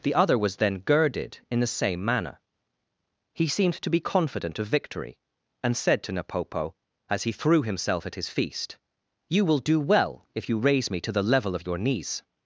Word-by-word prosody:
The 145 Hz, -, +1 dB
other 180 Hz, -7 st, +5 dB
was 105 Hz, -3 st, 0 dB
then 100 Hz, -2 st, +1 dB
girded 145 Hz, -, +2 dB
in 120 Hz, -, 0 dB
the 120 Hz, -, +2 dB
same 95 Hz, -5 st, -1 dB
manner. 115 Hz, +1 st, -1 dB, 0.9 s
He 165 Hz, -, +1 dB
seemed 175 Hz, +3 st, +2 dB
to -, -, -5 dB
be 170 Hz, -, +3 dB
confident 155 Hz, -, -1 dB
of 105 Hz, -, -2 dB
victory, 125 Hz, -, -3 dB, 0.5 s
and 120 Hz, -1 st, +1 dB
said -, -, +2 dB
to -, -, -6 dB
Napopo, -, -, -4 dB, 0.4 s
as -, -, 0 dB
he 115 Hz, -, 0 dB
threw 155 Hz, +7 st, +4 dB
himself 105 Hz, -8 st, -2 dB
at -, -, -7 dB
his -, -, -4 dB
feast: -, -, -3 dB, 0.5 s
"You 200 Hz, +5 st, +4 dB
will 155 Hz, -4 st, +4 dB
do 155 Hz, +4 st, +2 dB
well 145 Hz, -, +2 dB
if -, -, -6 dB
you 115 Hz, -, +2 dB
raise 135 Hz, +2 st, +3 dB
me 90 Hz, -3 st, -3 dB
to 110 Hz, -, -3 dB
the 100 Hz, -2 st, +1 dB
level 110 Hz, -3 st, +2 dB
of 90 Hz, 0 st, -6 dB
your 90 Hz, -1 st, -2 dB
knees." 110 Hz, -, -2 dB
120 Hz, 200 wpm, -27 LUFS, 100-150 Hz, 0.9 s, other